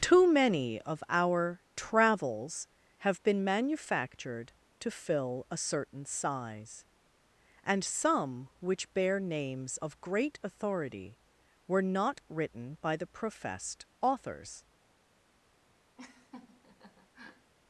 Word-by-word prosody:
Too 360 +2 +10
many 190 - +5
of 155 0 -6
our 175 0 +3
"Travels" 175 - +3 0.3
have 200 -5 +1
been 200 -2 +3
manufactured 170 - -1 0.3
to 235 - -3
fill 130 - -2
a 175 - -6
certain 140 -4 -3
size; 115 -6 -5 0.8
and 195 0 +2
some 135 - +1
which 185 +1 -2
bear 190 0 +3
names 135 -8 -4
of 155 -2 -7
great 215 +11 -1
authority 155 - -5 0.5
were 190 +2 +4
not 195 +8 +1
written 145 -3 -6
by 160 -1 +1
the 180 - -7
professed 220 +3 -7 0.2
authors. 255 0 -2
175 Hz, 95 wpm, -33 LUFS, 130-205 Hz, 0.8 s, Too